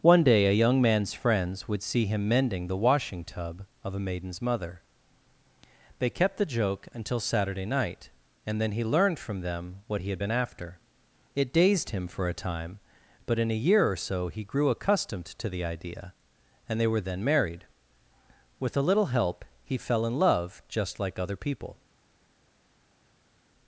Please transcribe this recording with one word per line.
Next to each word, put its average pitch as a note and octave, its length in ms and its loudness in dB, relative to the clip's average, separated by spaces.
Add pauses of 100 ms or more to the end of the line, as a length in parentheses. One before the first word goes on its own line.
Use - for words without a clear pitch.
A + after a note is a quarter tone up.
One E3+ 220 8
day A2 240 8
a G#2 140 6
young B2+ 200 6
man's G#2+ 320 4
friends F#2+ 540 0
would G#2 160 -2
see A2+ 240 0
him G2+ 200 0
mending A2 380 2
the F#2+ 180 -2
washing A#2+ 400 0
tub F2 420 -8 (180)
of G2 100 -4
a G2 60 -4
maiden's F#2 420 -4
mother. F2+ 400 -4 (1200)
They B2 100 0
kept F#3+ 300 0
the G3+ 60 2
joke A2 460 -2
until A#2+ 280 -4
Saturday G2 480 -2
night, A#2 420 -4 (340)
and G#2+ 160 -2
then A2 120 0
he A2+ 120 -2
learned D#3+ 360 2
from G2 220 -6
them F2 440 -6
what G#2 160 -4
he F#2+ 120 -4
had F#2 80 -4
been G2+ 120 -4
after. G#2+ 500 -6 (560)
It C3 160 -2
dazed F3+ 380 2
him F#2 180 -4
for F2+ 220 -2
a E2+ 60 -2
time, F2 420 -6 (480)
but A#2 140 0
in A2+ 100 0
a A2 140 -2
year F3 260 4
or G2 60 0
so F2+ 320 -2
he F2+ 160 -6
grew C#3 260 0
accustomed A#2 560 -2
to - 240 -8
the F2+ 160 -4
idea, E2+ 480 -8 (560)
and A2+ 100 -2
they A2+ 80 4
were A2 140 2
then F#2 220 -4
married. A2 420 -2 (960)
With B2+ 160 -2
a C#3 60 2
little F#3+ 240 2
help, A2+ 400 0 (180)
he A2 140 -4
fell A2+ 280 0
in A#2+ 140 -2
love F#2+ 480 0
just - 320 -4
like F#2+ 180 -4
other F#2 200 -4
people. - 400 -6 (1900)